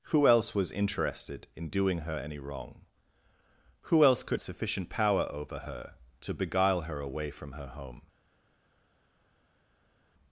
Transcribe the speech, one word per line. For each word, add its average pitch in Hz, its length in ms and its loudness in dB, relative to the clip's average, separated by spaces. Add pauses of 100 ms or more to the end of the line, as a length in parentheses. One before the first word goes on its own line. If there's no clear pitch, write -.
Who 143 220 4
else 117 280 6
was 95 160 2
interested 78 840 -2
in 82 140 -6
doing 95 300 2
her 78 180 -4
any 73 220 -6
wrong? 69 460 -10 (960)
Who 156 220 4
else 131 200 6
could - 180 -2
sufficient 95 500 -4
power 104 400 2
over 73 300 -6
her 65 340 -10 (280)
to 95 120 -6
beguile 92 480 2
her 78 180 -4
away 71 300 -4
from 69 240 -12
her 69 140 -8
home? 67 340 -12 (2250)